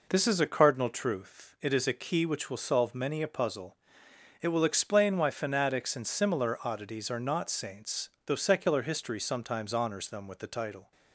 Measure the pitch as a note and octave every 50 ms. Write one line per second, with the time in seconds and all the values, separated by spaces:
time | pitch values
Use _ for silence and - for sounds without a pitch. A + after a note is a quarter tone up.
0 | _ _ - F#3+ - A#3+ G#3 F3 D#3 - - - D#3 D3 C3+ B2+ B2+ A#2 - -
1 | - B2+ G#2+ F#2 F#2+ - - - - - - _ - C#3 C#3 C3 - - A2 -
2 | - - F#3 E3 E3 E3 D3+ C#3 - - C3 A2+ - - C#3+ B2 B2 A2 - B2+
3 | B2+ C#3+ D3+ D#3 D#3 D3+ - - B2 A2 - G#2 F2+ F#2+ _ _ _ _ - -
4 | - - - - - - - - - E3+ E3 E3 D#3+ D#3+ D#3+ - - _ G#3 G#3
5 | G#3 G3+ F#3+ F3+ D#3+ C#3+ - - D3+ C#3 C#3 C#3 C#3 C3+ C3 B2+ - - - B2+
6 | A2+ - - - G3+ G#3 F#3 C#3+ B2 A2+ A#2 - - B2 A2+ G2+ G#2 G2+ A2+ A2
7 | G#2 - B2 A#2 B2 C3+ D3+ E3+ F3 - - - - G2+ F#2+ G#2 G#2+ - - -
8 | - - _ _ _ - C#3+ - - - G3 F#3 - F#3 D3+ C3+ A#2 D3 D#3+ -
9 | - - A2+ G#2 - - C3+ A#2+ A2+ - A#2+ A2+ G#2+ G2+ A#2 A#2 A#2+ A2+ G2+ F#2+
10 | - - - G#2 G2+ G2 F#2+ _ - - - A#2+ A2+ G#2+ G2 G2 F#2+ _ _ _
11 | _ _